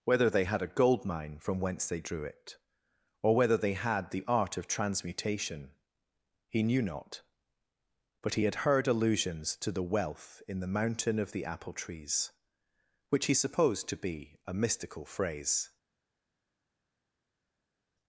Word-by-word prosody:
Whether 125 -2 +5
they 95 - +3
had 100 +2 -1
a 90 - -2
gold 125 0 +4
mine 75 -5 -6
from 95 +4 -3
whence 95 -1 -1
they 85 - -3
drew 80 -1 -6
it, - - -12 0.6
or 110 +1 +5
whether 120 -2 +6
they 100 -2 0
had 100 -2 -1
the 95 0 -4
art 105 -8 +2
of 90 - -4
transmutation, 100 -6 -2 0.8
he 110 - 0
knew 120 +4 +3
not, 100 -8 -6 1.0
but - - -1
he 110 - +2
had 105 - +2
heard 135 -2 +3
allusions 105 -9 +2
to - - -2
the 95 - -2
wealth 90 -5 -3
in 95 -1 -5
the 90 - -5
mountain 115 +2 0
of 105 -2 -2
the - - -5
apple - - -8
trees, 75 -4 -1 0.8
which - - +3
he - - +4
supposed - - +3
to - - -2
be 80 -7 -8
a 90 - -7
mystical 110 +2 -1
phrase. 75 -1 0
100 Hz, 150 wpm, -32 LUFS, 85-110 Hz, 1.0 s, whether